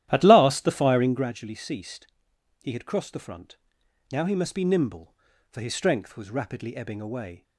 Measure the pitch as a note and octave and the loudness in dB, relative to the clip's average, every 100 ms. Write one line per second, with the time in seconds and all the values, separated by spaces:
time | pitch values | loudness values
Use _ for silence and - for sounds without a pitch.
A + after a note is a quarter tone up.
0 | _ C#3+ F#3 A3 C3+ - - - C#3 B2+ | _ 4 8 10 8 2 -4 0 2 4
1 | B2+ B2+ B2+ A2+ G#2+ A2 - A#2+ - - | 2 0 -6 -8 -14 -12 -10 -10 -10 -18
2 | _ _ _ _ _ _ - A#2+ - G3+ | _ _ _ _ _ _ -10 -10 -6 -6
3 | - - - E2+ E2+ - _ _ _ _ | -6 -14 -12 -16 -16 -20 _ _ _ _
4 | _ C3+ F3 G3 F3 G3 F3+ F#3 B2+ F2 | _ -4 -2 -2 -2 -2 2 2 2 -4
5 | E2 _ _ _ _ - A2+ - F#3+ B2+ | -20 _ _ _ _ -10 -8 -2 0 0
6 | - - F#2+ B2+ A#2 B2 A2+ B2+ A#2+ G#2 | -4 -16 -8 -8 -8 -10 -10 -10 -10 -10
7 | G#2+ B2+ G2+ F2 _ | -8 -10 -10 -16 _